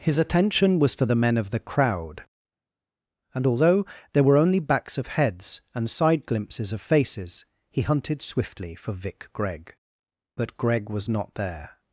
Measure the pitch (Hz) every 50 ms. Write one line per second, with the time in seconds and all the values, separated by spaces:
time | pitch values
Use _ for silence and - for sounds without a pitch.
0 | - 165 143 156 160 - - 175 196 214 - - 196 190 185 170 147 131 - -
1 | 135 110 120 117 120 120 117 117 104 98 107 110 _ - - - 135 123 101 85
2 | 82 78 73 - - _ _ _ _ _ _ _ _ _ _ _ _ _ _ _
3 | _ _ _ _ _ _ _ 131 127 131 120 120 156 170 180 202 196 - - -
4 | - _ - 147 139 135 139 143 160 180 185 190 156 - 139 131 _ - - 139
5 | 127 - - - 147 113 92 87 - - - - _ _ _ 123 113 113 - -
6 | 160 160 165 151 - - 120 110 101 - - - 110 98 113 107 - - 160 151
7 | 131 - - 107 92 87 - - - _ _ _ _ _ _ 139 - - 151 143
8 | - - 156 143 - - - 135 117 - - - 92 85 - - - - 101 90
9 | 92 95 - _ - _ _ - 107 98 85 78 85 - - _ _ _ _ _
10 | _ _ _ _ _ _ _ - 120 - _ - - 117 117 117 104 107 107 104
11 | 101 117 110 104 101 _ _ - 101 92 85 78 76 - - _ _ _